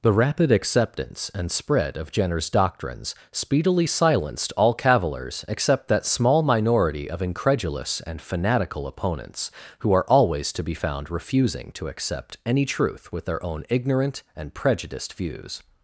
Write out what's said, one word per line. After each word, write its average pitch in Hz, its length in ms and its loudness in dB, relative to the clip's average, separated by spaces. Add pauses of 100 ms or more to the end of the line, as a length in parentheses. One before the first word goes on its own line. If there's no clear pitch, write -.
The 113 100 6
rapid 135 380 2
acceptance - 840 0
and 87 160 -4
spread 85 440 -2
of 78 160 -8
Jenner's 87 380 0
doctrines 65 640 0 (180)
speedily 170 540 0
silenced 107 720 0
all 113 180 4
cavillers 80 720 0
except - 440 0
that 104 160 2
small 135 360 2
minority 107 680 2
of 85 120 -4
incredulous 90 840 -2
and 80 160 -8
fanatical 90 680 -2
opponents - 640 -6 (280)
who 107 120 2
are 92 160 4
always 87 460 4
to 85 100 -4
be 80 100 -4
found 71 360 -4
refusing 87 600 0
to - 160 -8
accept - 580 -8
any 135 180 2
truth - 480 -2
with 85 140 -6
their 82 180 -4
own 80 240 -6
ignorant 131 540 0 (120)
and 76 200 -10
prejudiced - 580 -2
views. 53 520 -8 (200)